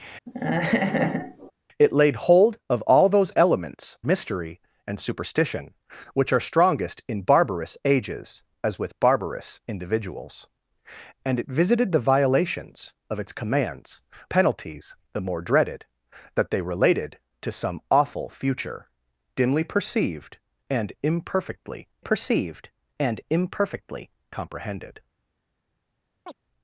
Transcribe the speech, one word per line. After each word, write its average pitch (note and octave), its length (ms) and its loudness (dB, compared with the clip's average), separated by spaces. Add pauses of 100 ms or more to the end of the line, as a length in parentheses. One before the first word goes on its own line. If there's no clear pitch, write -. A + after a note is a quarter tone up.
(1800)
It D3 140 6
laid C#3+ 240 4
hold F#3+ 440 6 (100)
of B2 140 2
all D#3+ 260 8
those G3 260 4
elements B2+ 680 0
mystery, F#2 540 -2 (260)
and G#2 140 -6
superstition, F#2 760 -4 (380)
which C3+ 220 2
are B2 80 2
strongest D#3+ 680 0
in G#2+ 140 -4
barbarous A2+ 640 2
ages, G2+ 560 0 (220)
as G#2+ 160 -2
with F#2 200 -6
barbarous G#2 680 0
individuals, F2+ 800 -6 (760)
and B2+ 160 0
it A#2 120 -6
visited F#3 400 2
the D3+ 100 2
violations C3+ 920 0 (160)
of G2+ 80 -4
its G#2 120 -8
commands A2 720 -4 (260)
penalties A2+ 680 -2 (180)
the - 80 -4
more F2 220 -4
dreaded A2+ 420 0 (480)
that A2+ 160 0
they F#2+ 140 0
related F2+ 560 0 (220)
to G#2 100 -4
some F2+ 300 -6 (100)
awful C#3 360 2
future, - 600 -6 (460)
dimly C3+ 280 2
perceived C#3 760 -4 (320)
and A2 200 -2 (120)
imperfectly - 840 -4 (120)
perceived - 720 -2 (300)
and A#2+ 180 -2 (120)
imperfectly F3+ 800 -4 (200)
comprehended. F#2 720 -10 (1600)